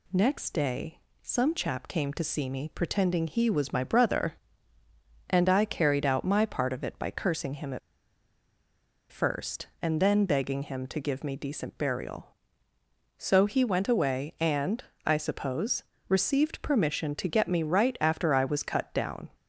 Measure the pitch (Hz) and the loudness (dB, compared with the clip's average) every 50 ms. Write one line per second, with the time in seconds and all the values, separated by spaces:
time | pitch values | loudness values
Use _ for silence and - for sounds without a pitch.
0 | _ _ 180 180 202 262 302 - - - - 160 147 131 123 123 143 160 - - | _ _ 0 2 2 2 0 -2 -8 -4 -2 0 0 0 -2 -4 -6 -10 -12 -16
1 | _ _ _ _ _ - - - 254 302 330 - - 170 131 127 - - - 170 | _ _ _ _ _ -6 -2 0 0 0 0 -2 -4 -4 -4 -4 -8 -4 -2 -2
2 | 143 139 147 - 170 - - - 135 131 135 135 143 156 _ - 175 - - 208 | -2 -2 -2 -4 -6 -4 -4 -4 -4 -4 -4 -4 -6 -6 _ -4 -4 -2 2 2
3 | 190 180 170 170 165 156 - 233 233 233 190 151 143 - - 127 131 - - 240 | 2 2 2 0 -2 -2 0 0 0 2 2 0 0 0 -2 -4 -2 2 4 4
4 | 247 - - - - 160 - _ _ _ _ _ _ _ _ - _ _ - _ | 4 4 2 -2 -2 -4 -6 _ _ _ _ _ _ _ _ -20 _ _ -20 _
5 | _ _ - - - - - 180 180 185 185 202 214 - - - 165 147 143 143 | _ _ -20 -20 -4 2 2 4 4 4 4 2 2 0 0 0 2 2 2 2
6 | 139 139 131 - - 180 202 208 220 220 - - 127 131 131 135 147 120 - - | 2 0 0 0 0 0 2 2 0 0 0 -2 -2 -2 -2 -4 -4 -6 -6 -6
7 | - 92 - - - 190 165 - - 135 143 143 151 139 135 - _ _ _ _ | -8 -6 -6 -2 -2 -2 -2 0 -4 -6 -6 -6 -6 -8 -8 -8 _ _ _ _
8 | _ _ _ _ _ _ _ _ _ _ _ _ _ _ _ _ _ _ _ _ | _ _ _ _ _ _ _ _ _ _ _ _ _ _ _ _ _ _ _ _
9 | _ _ - - 170 139 - - - - - - - - _ _ - 160 160 156 | _ _ -4 0 0 0 0 -2 -6 -8 -10 -10 -12 -16 _ _ -2 -2 2 2
10 | 180 202 202 208 208 175 151 139 135 139 135 139 143 - 139 131 131 127 - 151 | 4 4 4 4 4 4 2 0 2 0 -4 -4 -4 -6 -6 -6 -6 -4 -6 -4
11 | 135 147 131 135 - 143 135 139 - 135 - - - - _ _ 151 139 127 117 | -2 -2 -4 -2 -4 -6 -6 -4 -6 -6 -6 -6 -8 -8 _ _ -2 -2 -2 -2
12 | 64 50 50 - - - _ _ _ _ _ _ _ _ _ _ _ _ _ _ | -4 -8 -8 -10 -12 -16 _ _ _ _ _ _ _ _ _ _ _ _ _ _
13 | _ _ _ _ - - 196 190 202 208 - 262 254 226 190 180 196 - 240 208 | _ _ _ _ 0 4 4 6 6 4 2 2 2 2 2 0 2 2 2 2
14 | 151 135 131 131 139 151 _ _ 165 165 147 143 139 160 220 247 - - _ _ | 2 2 0 -2 -4 -8 _ _ 0 0 2 2 0 0 -2 -4 -6 -16 _ _
15 | _ - 156 151 - - 147 - - 139 127 139 190 247 - - _ _ _ _ | _ 0 0 0 0 -4 -4 -4 -4 -2 -2 -2 -2 -2 -4 -6 _ _ _ _
16 | _ _ 190 190 - - 277 269 302 311 - - - - 294 233 170 147 - - | _ _ 0 2 2 0 2 2 2 0 -2 -10 -2 0 2 2 2 2 0 -2
17 | - 147 147 - - 165 - 220 - - 180 170 160 151 165 190 226 262 254 - | -2 -4 -4 -2 -4 0 0 0 2 2 0 0 0 2 2 2 2 2 0 0
18 | - 160 160 - - 160 139 135 131 139 147 143 - - - 139 - - - 135 | 0 0 0 2 0 2 4 2 2 2 0 -4 -4 -2 -4 -4 -4 -2 -4 -2
19 | 110 - 67 - - - - _ _ | -2 -2 -6 -8 -10 -12 -16 _ _